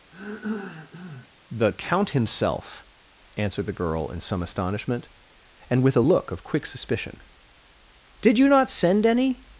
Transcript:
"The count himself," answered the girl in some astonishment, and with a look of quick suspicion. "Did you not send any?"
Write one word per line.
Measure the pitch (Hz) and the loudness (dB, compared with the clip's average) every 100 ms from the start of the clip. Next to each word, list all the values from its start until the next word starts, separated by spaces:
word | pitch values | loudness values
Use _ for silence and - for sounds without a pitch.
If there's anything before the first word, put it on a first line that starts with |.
| - 175 202 214 214 214 190 160 156 170 180 131 - - - | -20 -16 -14 -10 -6 -6 -8 -14 -18 -18 -16 -16 -18 -20 -10
"The | 110 107 | 0 0
count | 90 - 180 202 | 0 -2 0 2
himself," | 139 113 - 98 64 - - - - - - - - | 0 0 0 0 -2 -8 -18 -20 -20 -20 -20 -12 -4
answered | 104 - 92 | -4 -2 -6
the | 92 | -4
girl | 87 80 76 | -2 -2 -4
in | 87 | -6
some | - 95 | -4 -4
astonishment, | 85 - 92 101 - 120 - - - - - - - | -2 -2 -2 -4 -4 -4 -6 -20 -20 -20 -20 -20 -2
and | 123 | 2
with | 131 131 | 4 4
a | |
look | 123 180 - | 4 2 0
of | 82 | -10
quick | - 151 - | -4 -4 -4
suspicion. | - - 117 - - - - - - - - - - - - | -10 -4 -4 -4 -14 -20 -20 -20 -20 -20 -20 -20 -20 -20 2
"Did | 226 226 | 4 6
you | 277 | 6
not | 277 254 | 6 4
send | - 170 202 220 | 2 4 4 4
any?" | 240 262 247 - | 2 0 -2 -10